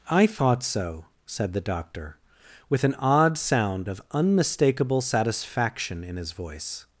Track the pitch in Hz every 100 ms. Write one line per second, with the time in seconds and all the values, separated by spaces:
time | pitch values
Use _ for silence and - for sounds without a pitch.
0 | - 170 214 - 135 120 - 107 87 80
1 | - _ - - 98 95 90 87 82 82
2 | 76 - _ _ - - _ 135 135 -
3 | 131 143 160 156 - 127 104 95 92 98
4 | - 143 185 196 156 - 139 131 131 131
5 | 127 117 113 107 - - 113 - - 85
6 | 87 90 82 - 85 73 - - - _